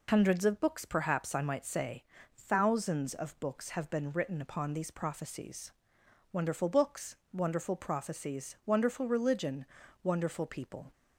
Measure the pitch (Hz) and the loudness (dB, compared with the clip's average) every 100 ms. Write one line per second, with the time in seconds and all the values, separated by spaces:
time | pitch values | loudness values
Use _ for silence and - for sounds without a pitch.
0 | - 214 190 180 208 208 311 - - 165 | 6 6 8 6 4 4 0 0 -2 0
1 | 147 135 - 139 143 139 - 165 131 131 | 2 0 0 -2 -2 -4 -2 -2 -2 -8
2 | _ - - - - 196 208 226 196 151 | _ -20 -20 -20 0 4 4 4 0 0
3 | 135 - 151 - 147 - - - 151 156 | -2 -4 -8 -4 -6 -6 -6 -6 -2 -4
4 | 143 156 170 165 147 - 147 151 160 - | -2 -2 -2 -4 -4 -4 -4 -4 -6 -6
5 | 160 156 156 - - - - _ _ _ | -6 -6 -10 -10 -10 -12 -14 _ _ _
6 | _ _ _ 185 165 160 175 277 285 - | _ _ _ -2 -2 0 4 4 4 -2
7 | - - _ 180 170 165 - 180 - 147 | -14 -16 _ -2 0 0 -2 -6 -2 -4
8 | - 160 147 135 - - - 214 240 240 | -4 -8 -6 -6 -10 -12 2 4 4 0
9 | 247 233 240 247 156 135 139 - - _ | 0 2 2 2 0 -4 -10 -20 -20 _
10 | 185 170 165 - 160 - 127 120 131 _ | 0 2 0 -2 -6 -6 -8 -10 -12 _
11 | _ | _